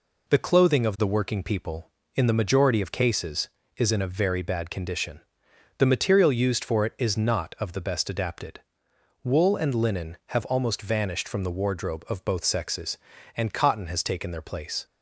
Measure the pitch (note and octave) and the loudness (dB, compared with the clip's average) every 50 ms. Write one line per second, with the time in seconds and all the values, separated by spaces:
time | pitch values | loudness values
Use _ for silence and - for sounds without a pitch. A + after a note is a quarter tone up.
0 | _ _ _ _ _ _ D3 C3+ - - F3 F3+ F3+ E3 D3 C3 A#2 A2 G2+ - | _ _ _ _ _ _ 2 2 2 4 6 6 6 6 6 4 2 2 2 2
1 | A2 G2 G2+ G#2+ G2 - A2+ G2+ - - G#2+ F#2 _ E2+ D#2+ E2 - _ _ _ | 0 2 2 0 0 0 -2 -4 -2 -2 -4 -2 _ -6 -8 -8 -10 _ _ _
2 | _ _ _ - B2 A#2 A2 A2+ A2 F#2+ C3 C3+ C#3 C3+ A#2+ G#2+ F#2+ - - - | _ _ _ 2 2 4 4 2 2 4 4 6 6 6 4 2 0 -2 0 0
3 | B2+ B2 A2 - - E2 D2 - - - _ _ _ _ _ - A#2+ G2 A2 G2 | 0 2 2 -2 -4 -6 -6 -6 -8 -8 _ _ _ _ _ -2 0 0 2 0
4 | G2 F#2 F#2 G2 G#2 F#2+ F#2 F#2 F2 - F#2 E2+ E2+ - - F#2+ F#2 F2+ F2+ - | -2 -2 -2 0 0 0 0 0 -2 -2 -4 -4 -4 -6 -6 -6 -6 -4 -4 -6
5 | - - D2+ D#2 _ _ _ _ _ _ _ _ _ _ _ _ C3+ C3 C3 B2 | -6 -8 -10 -16 _ _ _ _ _ _ _ _ _ _ _ _ 2 2 4 2
6 | - - F#3+ G3+ F#3 D3+ C3 A#2 B2 B2+ B2 - - - A#2 G#2+ G#2 A2 _ - | 2 4 4 6 6 4 4 2 2 2 0 -2 -2 0 0 0 0 0 _ -2
7 | B2 A2+ G2+ A2 G#2+ A#2 A#2 F#2+ D#2+ - - - A2 F2 E2+ F#2+ E2+ G2 F2+ - | -2 -2 0 0 0 0 0 0 -2 -6 -8 -8 -8 -6 -6 -6 -4 -4 -4 -4
8 | - - F#2 F#2 F#2 F2 - - - E2 _ - _ _ _ _ _ _ _ _ | -4 -4 -4 -4 -4 -6 -6 -8 -12 -12 _ -16 _ _ _ _ _ _ _ _
9 | _ _ _ _ _ B2 B2+ D#3 F3 F#3+ G3+ - E3 C#3+ B2+ A2+ A2+ A2+ G2+ F2+ | _ _ _ _ _ 0 2 4 4 2 2 0 -2 -2 0 0 0 0 0 -2
10 | E2 D#2+ E2 _ _ _ - A#2+ G2 - C3 C3 B2+ A#2 G#2+ - G#2+ G2 A2+ G#2+ | -6 -8 -10 _ _ _ -2 -2 -2 0 -2 0 0 -2 -4 -4 -2 -2 0 0
11 | G#2 G2 F2 - - - - G2+ F#2+ F#2 F2 F#2 G2 G2+ F#2+ F2 - F2+ E2 E2 | 0 -2 -4 -6 -6 -4 -4 -4 -4 -2 -2 -2 -2 -2 -2 -2 -4 -6 -6 -6
12 | - - G#2+ F#2 _ - F#2+ F2 - - - F2+ E2 - - F2 E2 - - _ | -6 -6 -8 -4 _ -2 -2 -2 -2 -2 -2 -2 -4 -4 -8 -8 -8 -10 -10 _
13 | _ - - - - - _ - A2+ G#2 - - D#3 C#3+ A2+ A2 F#2+ E2 F2 - | _ -20 -20 -20 -20 -12 _ -4 -4 -4 0 2 2 2 2 0 -4 -6 -4 -4
14 | - - G2 E2+ - F2+ E2+ E2 D#2 - - E2 D2+ - - - - _ _ _ | -2 -2 -4 -4 -4 -6 -6 -8 -8 -8 -8 -8 -8 -8 -10 -10 -10 _ _ _